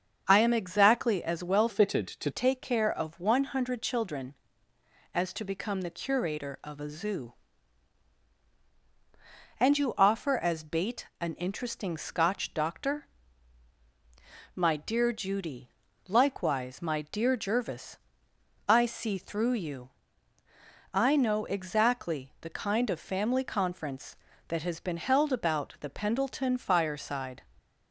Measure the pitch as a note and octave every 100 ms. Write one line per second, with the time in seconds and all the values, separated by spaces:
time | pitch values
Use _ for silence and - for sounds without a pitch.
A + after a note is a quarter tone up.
0 | _ _ - G3+ A#3 A#3 F#3 G#3 G3+ A#3+
1 | A#3+ G3+ - E3+ F3 G3 A3+ - G3+ B2
2 | F#2+ - D3 - B3+ C4+ - A#3 G#3+ -
3 | D#3 - F3+ B3+ C#4 C4 B3 B3 - B3
4 | G#3 C#3+ C3 - _ _ _ _ _ _
5 | _ F3 F#3 - F#3+ G3 - G3 F3+ -
6 | - C4+ F3 D3+ C#3+ C3+ D3+ D3 D3 D3+
7 | G#3 F#3 A#2+ _ _ _ _ _ _ _
8 | _ _ _ _ _ _ _ _ _ _
9 | _ - - - - - C4 C#4+ C#4 -
10 | G3 A3 - - F3 D#3+ D#3 D#3+ G3+ A#3+
11 | - _ E3+ - F3+ - B3 - F#3 D#3+
12 | - - E3+ G3+ - - D#3 - C#4 D4
13 | - _ _ _ _ - _ _ _ _
14 | _ - - - - - F3 D#3 - A3+
15 | A#3+ A3+ F#3 G3 F3 B2 B2 _ _ _
16 | - G#3 C#4 - E3 C3+ B2+ - E3+ D#3
17 | D3 G#3 A#3+ B3 - A#3 G#3+ B2 - -
18 | _ _ _ _ _ _ - A#3 A#3+ -
19 | A3+ G3 - G#3 A#3+ A#3+ D#3+ C3+ B2 _
20 | _ _ _ _ _ _ - - - F#3+
21 | A#3+ D4 A#3 G#3+ - G3 F3+ G#3+ A3+ B3
22 | - D3+ C3 - E3 - G3+ G#3+ A#3+ E3+
23 | - F#3+ G#3+ B3+ C4 G#3+ F#3 F3+ D3 C3
24 | - - _ - _ E3 E3+ E3 - E3+
25 | - C4+ D4+ C4 E3+ D#3 - - - -
26 | G#3 A#3 C4+ - C4 B3+ - F3+ D#3+ D3
27 | - C#3 C3 B2+ - - _ _ _